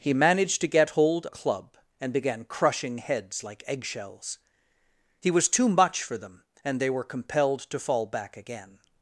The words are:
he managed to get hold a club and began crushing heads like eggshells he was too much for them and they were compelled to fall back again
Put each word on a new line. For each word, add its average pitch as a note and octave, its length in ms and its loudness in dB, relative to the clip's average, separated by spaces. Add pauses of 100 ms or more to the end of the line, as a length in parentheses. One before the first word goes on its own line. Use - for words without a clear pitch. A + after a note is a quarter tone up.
he C#3 140 0
managed F3+ 460 4
to E3+ 60 0
get D#3 220 4
hold E3 380 2
a - 20 -10
club - 500 -6 (220)
and B2+ 140 -6
began A#2+ 320 -2
crushing C3 540 0
heads A2+ 440 -6
like G#2+ 240 -14
eggshells G#2+ 720 -10 (840)
he F#3 80 2
was E3+ 200 4
too B3 180 4
much F#3 380 4
for A#2 120 -8
them G2 280 -16 (180)
and C3+ 180 -2
they C3 80 2
were C3 140 -2
compelled C#3 560 -2 (100)
to C#3 120 -6
fall A#2 260 -2
back G#2+ 300 -8
again G2 420 -14 (240)